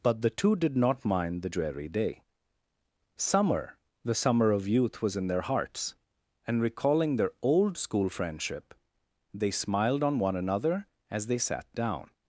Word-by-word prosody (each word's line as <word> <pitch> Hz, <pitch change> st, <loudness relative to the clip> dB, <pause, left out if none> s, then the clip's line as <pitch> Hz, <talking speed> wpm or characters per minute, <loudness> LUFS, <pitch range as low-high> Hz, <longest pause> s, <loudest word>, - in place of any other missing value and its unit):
But 115 Hz, -2 st, +2 dB
the 115 Hz, -1 st, +3 dB
two 200 Hz, -, +3 dB
did 160 Hz, -7 st, 0 dB
not 125 Hz, +1 st, +2 dB
mind 90 Hz, -3 st, 0 dB
the 95 Hz, -, -4 dB
dreary 75 Hz, -4 st, -4 dB
day. 110 Hz, +7 st, -2 dB, 0.9 s
Summer -, -, +2 dB, 0.3 s
the 115 Hz, -1 st, 0 dB
summer 115 Hz, -2 st, +4 dB
of 100 Hz, -2 st, +1 dB
youth 120 Hz, +3 st, +1 dB
was 105 Hz, -3 st, -1 dB
in 95 Hz, -1 st, -2 dB
their 90 Hz, 0 st, 0 dB
hearts, -, -, -2 dB, 0.5 s
and, 115 Hz, +1 st, +1 dB
recalling 140 Hz, +5 st, +2 dB
their -, -, +1 dB
old 175 Hz, +8 st, +3 dB
school 100 Hz, -9 st, 0 dB
friendship, 85 Hz, -4 st, -5 dB, 0.6 s
they 100 Hz, 0 st, -1 dB
smiled 110 Hz, +9 st, +1 dB
on 145 Hz, -1 st, +2 dB
one 95 Hz, -1 st, +1 dB
another 155 Hz, -, -1 dB, 0.2 s
as 105 Hz, 0 st, -3 dB
they 125 Hz, 0 st, +1 dB
sat 120 Hz, -, -2 dB
down. 115 Hz, -2 st, -3 dB
110 Hz, 160 wpm, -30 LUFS, 95-130 Hz, 0.9 s, summer